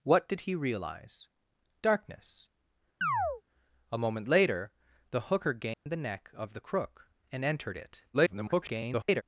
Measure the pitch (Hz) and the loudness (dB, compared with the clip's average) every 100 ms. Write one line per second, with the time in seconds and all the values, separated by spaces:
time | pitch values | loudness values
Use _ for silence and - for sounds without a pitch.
0 | 139 170 - 196 - 180 139 107 82 80 | 6 4 4 -4 -2 0 0 0 -4 -8
1 | - - - _ _ _ _ _ 214 208 | -14 -18 -20 _ _ _ _ _ 4 4
2 | - - - - - _ _ _ _ _ | 0 -14 -12 -12 -14 _ _ _ _ _
3 | 1077 1017 698 494 _ _ _ _ _ 117 | 0 2 0 -2 _ _ _ _ _ -2
4 | 117 110 107 170 180 92 101 _ _ _ | -2 -2 2 4 4 0 -6 _ _ _
5 | _ 123 - 190 156 117 113 113 147 165 | _ -6 -2 -2 -2 -4 -6 -8 -8 -6
6 | 131 98 - - 107 110 - 190 - - | -4 -6 -12 -10 -10 -10 -4 -4 -4 -10
7 | - _ _ 131 139 156 - 87 - - | -20 _ _ -4 -2 -2 -6 -10 -12 -20
8 | _ 127 170 98 107 175 - 113 117 120 | _ 4 4 2 0 0 0 -4 -2 0
9 | - 180 | 2 2